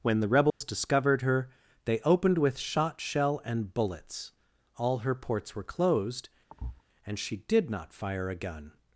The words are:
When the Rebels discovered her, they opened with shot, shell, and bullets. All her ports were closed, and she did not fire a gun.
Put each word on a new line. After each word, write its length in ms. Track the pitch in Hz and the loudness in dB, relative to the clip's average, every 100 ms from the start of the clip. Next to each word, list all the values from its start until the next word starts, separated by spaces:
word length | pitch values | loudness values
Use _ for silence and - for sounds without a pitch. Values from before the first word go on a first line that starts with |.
When 180 | 120 110 | 4 2
the 80 | 104 | 4
Rebels 380 | 131 143 - | 4 4 0
discovered 560 | - - - 139 135 135 | -10 -8 0 2 4 2
her, 260 | 131 131 127 _ _ _ | 2 0 -2 _ _ _
they 140 | - 113 | -2 0
opened 360 | 151 175 190 175 | 4 4 4 4
with 180 | 143 123 | 2 0
shot, 420 | - 156 151 - | -4 -2 -2 -4
shell, 400 | - 147 143 147 | -4 0 0 0
and 260 | - 117 101 | -4 -4 -2
bullets. 600 | 120 104 90 - - - _ _ _ _ - | -2 -2 -2 -12 -14 -14 _ _ _ _ -4
All 220 | 120 127 | -2 0
her 140 | 117 | -2
ports 420 | 127 - 107 - | -4 -2 -4 -4
were 80 | 104 | -12
closed, 680 | 95 - 180 131 101 123 - _ _ - - - _ _ | -10 0 2 2 0 -8 -14 _ _ -10 -10 -10 _ _
and 140 | - 104 | -10 -8
she 180 | - 101 - | -6 -8 0
did 200 | 220 151 | 0 2
not 240 | 101 80 | -6 -8
fire 360 | - 101 95 92 | -8 -6 -4 -4
a 60 | |
gun. 360 | 87 95 80 76 _ _ | -4 -8 -10 -16 _ _